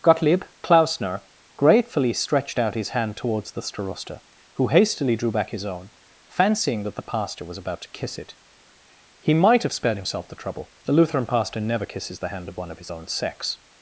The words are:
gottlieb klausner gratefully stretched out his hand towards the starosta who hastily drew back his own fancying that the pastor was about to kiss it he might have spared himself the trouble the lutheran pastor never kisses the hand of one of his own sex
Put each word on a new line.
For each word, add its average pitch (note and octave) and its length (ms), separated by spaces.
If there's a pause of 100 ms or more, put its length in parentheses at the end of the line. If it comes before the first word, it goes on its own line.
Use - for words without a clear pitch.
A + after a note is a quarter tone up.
gottlieb E3 420 (200)
klausner D3 600 (340)
gratefully C#3+ 560
stretched - 460
out A2 160
his A2 160
hand A2 260
towards A2 360
the - 80
starosta - 600 (320)
who B2+ 140
hastily C3 460
drew A#2 160
back G#2 200
his G2 160
own F#2 240 (360)
fancying F3+ 580
that G2+ 120
the - 60
pastor G#2 420
was F2 140
about F#2 240
to - 80
kiss - 280
it - 180 (840)
he - 160
might G#3+ 280
have B2+ 120
spared A2 240
himself F#2+ 300
the - 80
trouble - 360 (140)
the C3+ 80
lutheran D3+ 320
pastor A2+ 340
never A2 240
kisses - 360
the F2+ 100
hand F#2 180
of F#2+ 80
one F2 140
of D#2+ 80
his - 120
own E2 200
sex - 500 (240)